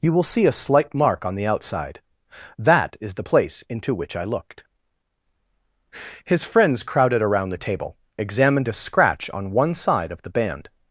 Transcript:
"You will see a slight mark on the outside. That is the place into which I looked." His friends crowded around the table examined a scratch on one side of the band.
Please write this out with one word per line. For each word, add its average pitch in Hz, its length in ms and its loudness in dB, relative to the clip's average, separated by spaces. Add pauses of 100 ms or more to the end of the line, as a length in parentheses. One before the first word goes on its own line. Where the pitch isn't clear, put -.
"You 165 100 4
will 175 100 4
see 208 240 2
a 139 40 6
slight - 440 2
mark 139 300 2
on 92 100 -2
the 101 100 -2
outside. 92 540 -4 (580)
That 131 440 2
is 101 140 -8
the 107 80 -8
place 104 420 0
into 117 320 -6
which 82 200 -8
I 90 100 -4
looked." - 380 -8 (1600)
His - 220 0
friends 170 380 2
crowded 123 400 2
around 101 260 2
the 90 80 -6
table 90 400 -6 (220)
examined 123 500 2
a 104 40 -4
scratch - 580 0
on 98 220 -8
one 143 200 0
side 104 380 -2
of 85 100 -12
the - 80 -14
band. 87 400 -4 (220)